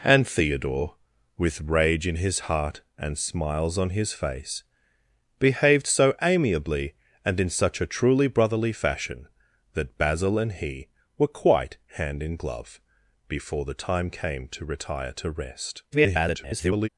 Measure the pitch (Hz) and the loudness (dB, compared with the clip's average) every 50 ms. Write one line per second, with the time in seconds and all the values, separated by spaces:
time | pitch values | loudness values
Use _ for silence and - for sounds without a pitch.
0 | - - 135 135 127 - - - 90 76 71 67 - 67 65 67 73 - - _ | 6 6 6 6 4 2 2 0 2 2 0 -2 -2 -2 -2 -2 -4 -4 -6 _
1 | _ _ _ _ _ _ _ - 87 82 - - 80 76 80 80 80 80 82 82 | _ _ _ _ _ _ _ 0 0 0 0 -2 -4 2 4 4 6 4 4 2
2 | 82 90 82 82 92 98 90 - - - 82 78 73 73 - - _ _ _ - | 0 -2 -2 0 -2 -2 -2 -2 -2 -2 0 0 0 -2 -6 -10 _ _ _ -8
3 | 76 73 73 - - - - 85 78 76 76 78 82 82 85 98 92 92 90 107 | -6 -6 -4 -4 -6 -4 -4 -2 -2 -2 0 0 -2 -2 0 -2 -2 0 0 -2
4 | 107 104 - - - 73 65 65 65 - - - _ _ _ _ _ _ _ _ | -2 -4 -4 -4 -4 -4 -4 -6 -10 -10 -12 -12 _ _ _ _ _ _ _ _
5 | _ _ _ _ _ _ _ _ - 135 131 - - 143 147 143 - - - - | _ _ _ _ _ _ _ _ 2 2 4 4 6 6 6 6 4 0 2 4
6 | 135 135 - - 170 175 185 180 151 113 87 76 71 80 76 71 71 71 _ _ | 4 4 4 2 2 2 2 4 4 2 2 0 0 -2 -2 -2 -2 -6 _ _
7 | _ _ _ _ _ 101 95 92 95 87 - - 101 87 - - 87 - - - | _ _ _ _ _ -2 0 2 0 0 2 2 0 0 2 -2 -4 -4 -2 2
8 | 123 123 131 131 139 131 - 117 110 107 113 113 113 117 107 - - 76 69 - | 4 4 6 4 2 2 4 4 2 4 2 0 -2 -2 -2 0 -2 -2 -2 -2
9 | - - - 62 60 - _ _ _ _ _ _ _ _ _ 80 76 67 _ _ | -6 -8 -10 -12 -14 -20 _ _ _ _ _ _ _ _ _ -6 -6 -6 _ _
10 | 78 76 80 82 95 98 107 107 110 113 95 - 82 73 67 67 - _ _ _ | 0 0 2 2 0 0 2 0 -2 -2 -4 -6 -8 -8 -8 -10 -14 _ _ _
11 | _ _ _ - 147 - - - - 180 120 69 64 - - _ _ _ - - | _ _ _ -2 -2 -2 -2 2 4 6 6 6 4 -2 -10 _ _ _ -6 -4
12 | 82 73 71 71 76 80 82 80 - 71 60 58 - - - - _ _ _ _ | -4 -4 -4 -4 -4 -6 -6 -6 -6 -8 -8 -8 -10 -14 -20 -20 _ _ _ _
13 | _ _ _ _ _ _ 73 71 - - 78 73 69 69 67 - - - 92 90 | _ _ _ _ _ _ -6 -6 -4 -4 -4 -4 -4 -4 -8 -8 -4 -2 0 0
14 | 90 87 - - - 82 71 65 65 62 - - - 73 73 - - - 76 69 | 0 -2 -6 -6 -6 -6 -4 -6 -8 -12 -12 -10 -6 -8 -8 -8 -6 -8 -6 -6
15 | 65 64 62 - - 85 76 76 69 64 - - - - - - _ _ - 147 | -6 -8 -8 -6 -8 -6 -6 -6 -8 -10 -10 -12 -12 -12 -12 -14 _ _ 2 2
16 | 147 101 90 80 80 87 82 - - - 117 - - 90 98 107 107 107 _ | 2 4 4 2 2 0 -2 -4 -6 -8 -8 -2 0 0 0 0 -2 -2 _